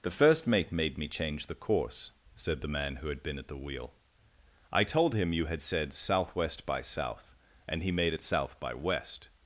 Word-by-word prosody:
"The 90 - -2
first 155 - +7
mate 95 -8 +3
made 80 -5 0
me 75 0 -3
change 75 -1 -3
the - - -8
course," - - -1 0.2
said - - +1
the 75 - -4
man 70 -2 -2
who 80 - -8
had 70 -3 -5
been 75 -2 -5
at 65 - -12
the 70 - -8
wheel. 70 0 -9 0.8
"I 105 - +5
told 160 +6 +3
him 90 -6 +1
you 85 0 +1
had 80 -3 -3
said 75 -1 0
southwest - - +1
by - - -2
south, 65 - -4 0.3
and 80 +1 -3
he 95 - 0
made 85 -2 +2
it 80 - -3
south - - +2
by - - -5
west." - - -3
80 Hz, 210 wpm, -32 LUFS, 70-90 Hz, 0.8 s, first